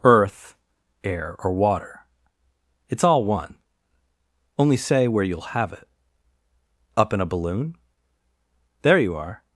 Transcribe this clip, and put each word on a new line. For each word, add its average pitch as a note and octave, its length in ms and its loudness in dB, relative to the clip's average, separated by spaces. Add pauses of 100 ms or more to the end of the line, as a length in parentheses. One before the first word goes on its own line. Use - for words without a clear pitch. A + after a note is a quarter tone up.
Earth, A2 520 4 (480)
air, E2+ 360 -6
or F#2 140 -4
water. G#2 480 -2 (880)
It's - 140 -2
all C#3 200 2
one. G2+ 340 -4 (1000)
Only C#3+ 180 2
say B2+ 320 0
where G#2+ 160 0
you'll F2+ 320 -6
have A2 180 -4
it. - 140 -20 (1080)
Up A2 160 2
in G2 80 -2
a F#2 40 0
balloon? F2+ 500 -6 (1040)
There E3+ 160 4
you G2 180 -2
are. D#2+ 280 -12 (120)